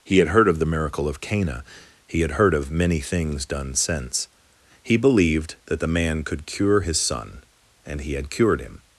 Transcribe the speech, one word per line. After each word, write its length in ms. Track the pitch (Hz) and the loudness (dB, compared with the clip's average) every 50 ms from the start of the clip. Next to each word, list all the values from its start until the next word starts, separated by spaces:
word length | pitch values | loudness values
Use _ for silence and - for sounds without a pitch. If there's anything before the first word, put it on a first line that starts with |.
| _ | _
He 140 | - 95 | 4 4
had 120 | 92 87 78 | 4 4 6
heard 180 | 82 113 113 | 6 6 6
of 120 | 95 85 78 | 6 4 2
the 60 | 80 | 0
miracle 420 | 80 82 80 78 78 - - 71 | 0 0 -2 -2 -4 -4 -4 -4
of 140 | 76 73 - | -4 -4 -6
Cana; 420 | - - 110 104 98 80 62 60 - - - - - - _ _ _ | -6 -4 -2 -2 -2 -2 -4 -8 -12 -16 -20 -20 -20 -20 _ _ _
he 140 | - - 80 | -6 -2 -2
had 100 | 82 78 | 0 0
heard 220 | - - 107 95 80 | 2 4 4 4 4
of 180 | 73 69 67 | 0 -2 -2
many 280 | 78 82 87 87 85 78 | -2 0 2 2 0 -2
things 440 | 71 - 90 87 80 78 73 71 69 | -2 -4 -4 -2 -2 -2 -4 -6 -6
done 300 | - - 71 69 67 65 | -8 -8 -8 -8 -6 -4
since: 540 | - - - 85 73 64 64 - - - _ _ _ _ _ _ _ _ _ _ _ | -2 -2 -2 -4 -6 -6 -6 -6 -6 -6 _ _ _ _ _ _ _ _ _ _ _
he 160 | _ - - | _ 0 2
believed 600 | 147 117 139 131 104 87 82 78 78 78 78 - _ _ | 4 4 4 6 6 4 4 2 0 -2 -6 -14 _ _
that 120 | - 76 73 | -8 -6 -4
the 80 | 80 | -2
man 360 | 80 82 87 85 80 78 80 73 | -2 0 0 0 0 -2 -4 -4
could 240 | - 80 71 73 | -6 -8 -8 -8
cure 340 | - - - 101 101 104 101 | -12 -4 -2 2 2 2 2
his 220 | 90 90 78 - | 2 0 -2 -2
son, 420 | - - - 60 53 50 50 - _ _ _ _ _ _ _ _ _ | -2 -2 -4 -6 -8 -12 -18 -20 _ _ _ _ _ _ _ _ _
and 140 | - 73 73 | -10 -10 -8
he 140 | 69 76 69 | -6 -6 -6
had 160 | 69 69 69 | -6 -6 -8
cured 320 | - - 117 104 85 64 | 0 2 4 4 4 0
him. 200 | 58 - - - _ _ _ | -2 -12 -16 -20 _ _ _